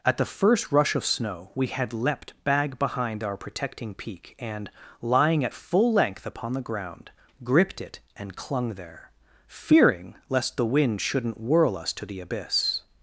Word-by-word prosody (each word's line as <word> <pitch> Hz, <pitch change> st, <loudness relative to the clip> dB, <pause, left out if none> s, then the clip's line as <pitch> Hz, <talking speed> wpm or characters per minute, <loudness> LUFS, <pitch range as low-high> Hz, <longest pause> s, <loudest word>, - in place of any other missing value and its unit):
At -, -, +2 dB
the -, -, +1 dB
first 210 Hz, -2 st, +2 dB
rush 145 Hz, +1 st, +4 dB
of -, -, -1 dB
snow 95 Hz, -5 st, -2 dB
we 130 Hz, -1 st, -1 dB
had 125 Hz, -1 st, -4 dB
leapt 130 Hz, +6 st, -3 dB
bag 140 Hz, -1 st, +1 dB
behind 120 Hz, -5 st, -2 dB
our 100 Hz, -2 st, -4 dB
protecting 110 Hz, 0 st, -7 dB
peak 95 Hz, -3 st, -12 dB
and, 105 Hz, -4 st, -7 dB, 0.3 s
lying 140 Hz, +6 st, +3 dB
at 120 Hz, -, -2 dB
full 220 Hz, +6 st, +2 dB
length 150 Hz, -, +1 dB
upon 115 Hz, +2 st, -7 dB
the 135 Hz, -, -3 dB
ground, 105 Hz, -8 st, -8 dB, 0.3 s
gripped 155 Hz, +11 st, +3 dB
it -, -, -11 dB, 0.2 s
and 100 Hz, -2 st, -11 dB
clung 125 Hz, 0 st, -4 dB
there, 85 Hz, -3 st, -15 dB, 0.4 s
fearing 90 Hz, +8 st, +4 dB
lest 130 Hz, -1 st, 0 dB
the 120 Hz, -, 0 dB
wind 120 Hz, -4 st, +2 dB
shouldn't 120 Hz, -5 st, -2 dB
whirl 155 Hz, +8 st, +3 dB
us -, -, -3 dB
to -, -, -9 dB
the 95 Hz, -2 st, -9 dB
abyss. 90 Hz, -, 0 dB
120 Hz, 170 wpm, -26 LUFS, 105-140 Hz, 0.4 s, rush